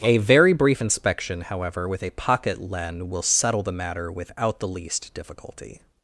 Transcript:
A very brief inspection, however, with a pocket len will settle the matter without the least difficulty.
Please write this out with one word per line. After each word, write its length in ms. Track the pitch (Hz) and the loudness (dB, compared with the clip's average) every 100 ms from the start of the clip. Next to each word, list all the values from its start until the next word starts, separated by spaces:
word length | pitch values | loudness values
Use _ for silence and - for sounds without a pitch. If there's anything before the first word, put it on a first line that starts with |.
A 140 | 113 117 | 4 4
very 360 | 104 135 185 | 8 8 8
brief 280 | 165 139 131 | 6 4 2
inspection, 600 | 110 - 104 87 - 90 | 0 0 0 -2 -6 -8
however, 440 | 85 95 90 90 90 | -6 -4 -4 -4 -4
with 160 | 95 | -4
a 80 | 92 | -6
pocket 460 | - - 127 - 92 | -4 0 0 0 -4
len 520 | 95 90 85 85 90 | -6 -6 -6 -6 -6
will 120 | 90 | -4
settle 400 | - - 120 113 | 0 2 2 0
the 100 | 98 | -2
matter 380 | 90 87 87 85 | -4 -6 -6 -6
without 500 | 82 87 - 113 - | -8 -10 -2 -2 -2
the 80 | 98 | -6
least 440 | 92 82 - - | -6 -6 -8 -8
difficulty. 680 | - 82 - - - 53 - _ _ | -14 -14 -16 -16 -16 -18 -18 _ _